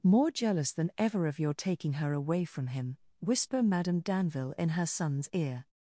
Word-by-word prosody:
"More 235 Hz, -, +7 dB
jealous 205 Hz, -, +1 dB
than 165 Hz, +1 st, -1 dB
ever 210 Hz, -5 st, +2 dB
of 150 Hz, 0 st, -4 dB
your 150 Hz, -1 st, +1 dB
taking 155 Hz, -1 st, -2 dB
her 145 Hz, 0 st, -1 dB
away 165 Hz, +5 st, 0 dB
from 145 Hz, -4 st, -6 dB
him!" 130 Hz, +1 st, -5 dB, 0.2 s
whisper 250 Hz, +5 st, +2 dB
Madame 175 Hz, -4 st, +3 dB
Danville 165 Hz, -8 st, -1 dB
in 170 Hz, -, +2 dB
her 175 Hz, +2 st, +1 dB
son's 145 Hz, -4 st, -1 dB
ear. 135 Hz, -8 st, -2 dB
165 Hz, 185 wpm, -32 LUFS, 145-190 Hz, 0.2 s, More